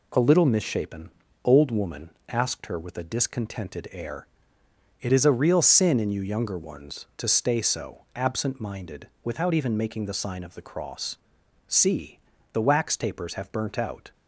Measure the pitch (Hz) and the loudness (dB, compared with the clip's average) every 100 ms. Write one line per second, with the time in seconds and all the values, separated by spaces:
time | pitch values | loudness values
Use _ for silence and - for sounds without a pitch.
0 | _ 131 123 170 160 107 - 98 78 80 | _ 2 6 6 6 2 0 -4 -6 -10
1 | 85 _ _ _ - 135 147 110 95 73 | -14 _ _ _ 6 6 6 0 -2 -6
2 | 82 _ - 120 123 - - 85 85 87 | -12 _ -4 -2 -2 -4 -6 -8 -6 -10
3 | 82 117 - - 113 - 92 87 - 90 | -6 -4 -4 -4 -6 -6 -8 -8 -10 -10
4 | 78 71 - _ _ _ _ _ _ _ | -8 -10 -14 _ _ _ _ _ _ _
5 | 123 131 143 120 156 180 147 - 185 127 | 2 4 6 4 4 4 6 6 6 4
6 | 104 101 95 104 120 90 78 73 71 - | 2 -2 -2 -2 -2 -4 -8 -12 -12 -14
7 | - - - - - 117 - 80 67 - | -16 -8 -2 0 2 0 0 -4 -8 -14
8 | _ - 127 - 135 131 107 98 87 73 | _ -2 -2 0 -4 -4 -8 -8 -10 -12
9 | - _ 120 117 180 165 131 107 110 110 | -16 _ -8 -2 0 0 0 0 -2 -4
10 | 101 98 101 92 82 - - 85 71 65 | -6 -4 -6 -6 -10 -14 -10 -10 -8 -10
11 | - - _ _ _ _ _ - 185 160 | -12 -12 _ _ _ _ _ 2 2 0
12 | 73 - _ _ _ 117 113 147 - - | -6 -18 _ _ _ 0 2 2 0 -4
13 | 110 - 87 - 98 110 110 120 104 64 | -4 -4 -8 -6 -6 -4 -2 -2 -4 -6
14 | - _ | -14 _